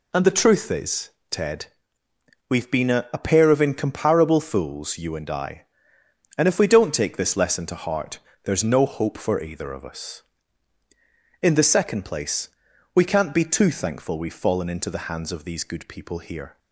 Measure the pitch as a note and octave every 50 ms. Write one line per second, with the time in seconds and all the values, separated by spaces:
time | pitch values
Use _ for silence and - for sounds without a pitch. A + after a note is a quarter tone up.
0 | _ _ - F3+ F#3 F#3+ F#3 - - A#3 G#3+ - - - F#2 D2 - - - -
1 | - - _ _ _ _ - - E2 D2+ D#2 D#2 - _ _ _ _ _ _ _
2 | _ _ _ _ _ _ _ _ _ _ B2+ B2 A#2 - C#3 B2+ B2+ B2 B2 A#2+
3 | A#2+ - - - - - D#3+ D#3+ D#3+ D#3 D3+ C#3+ D3+ C#3+ C3+ - - C#3 - -
4 | - D3+ D#3+ E3 E3 D3+ D#3+ D#3 D#3 - - G2+ E2 C#2+ C#2 D2 D2+ - - -
5 | E2 E2 D#2 D2+ D#2 D2+ D2+ C#2+ C#2 - - - _ _ _ _ _ _ _ _
6 | _ _ _ _ _ _ _ - D#3 F#3 F3 - G#3 F#3 A3+ A3+ A3+ D#3 - -
7 | G#2+ F2+ - - F#2 - - G2 F#2 F2 - - E2+ E2 F2 E2 - E2+ D#2+ D#2
8 | - - - - _ _ _ _ _ - G2 F#2 G#2+ A2 B2 C3 C#3 C3 - -
9 | A2 G#2+ - - - - G#2 - D#2 D#2+ D#2+ - D2+ C#2 C2+ C2 A#1+ B1+ - -
10 | - - - - _ _ _ _ _ _ _ _ _ _ _ _ _ _ _ _
11 | _ _ _ _ _ _ _ _ - F3 D#3 D3 D3+ - - G#3 - - - G#2
12 | F2+ - E2+ D2+ D2 - - - - - _ _ _ _ _ _ _ _ _ F3+
13 | F3 - - G3+ G3 D3 D3 E3+ E3 E3 - - G#3+ F3 C3 - - F2 C#2+ -
14 | - - E2+ D#2 E2+ D#2+ - - - G2+ F#2 F2+ F2 F2 F2 E2+ - F#2+ E2 E2+
15 | - - E2 E2 E2 D#2+ F2+ D#2+ D2 F2 E2+ D#2+ - _ F2 D#2+ - - - F2+
16 | - - F2 E2 - - F2 D#2 C#2 C#2 _ _ _ _